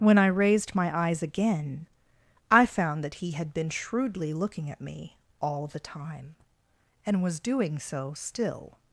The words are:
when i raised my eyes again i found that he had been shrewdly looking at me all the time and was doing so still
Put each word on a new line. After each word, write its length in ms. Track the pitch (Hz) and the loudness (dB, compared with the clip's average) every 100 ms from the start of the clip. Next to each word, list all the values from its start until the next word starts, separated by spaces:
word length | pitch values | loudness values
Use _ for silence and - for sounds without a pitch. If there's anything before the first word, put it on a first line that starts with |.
when 160 | 214 208 | 8 8
i 80 | |
raised 480 | 196 185 202 214 - | 6 4 4 4 2
my 240 | 190 175 156 | -2 -2 0
eyes 240 | 170 165 | 0 -2
again 640 | 156 - 220 165 147 135 165 _ _ _ _ _ _ | -4 0 0 0 -4 -8 -12 _ _ _ _ _ _
i 160 | 226 | 6
found 380 | 247 - 170 151 | 6 2 0 -2
that 100 | 147 - | -6 -6
he 120 | 175 | -6
had 200 | 151 160 | -6 -4
been 160 | 160 160 | -4 -4
shrewdly 640 | - - 233 262 185 156 | -6 -4 -2 -2 -2 -4
looking 340 | 156 208 - 147 | -2 -4 -4 -10
at 140 | - | -8
me 380 | 143 151 160 _ _ _ | -12 -12 -16 _ _ _
all 280 | 147 147 147 | -4 -4 -6
the 120 | 151 | -10
time 540 | - 151 151 147 135 160 _ _ _ _ _ _ | -12 -12 -12 -12 -16 -20 _ _ _ _ _ _
and 160 | - 196 | 0 2
was 180 | 180 160 | 2 -2
doing 380 | 233 262 175 151 | -2 0 0 -2
so 380 | - 143 135 | -6 -6 -6
still 640 | 147 - - 208 131 - _ _ | -10 -10 -4 -4 -4 -14 _ _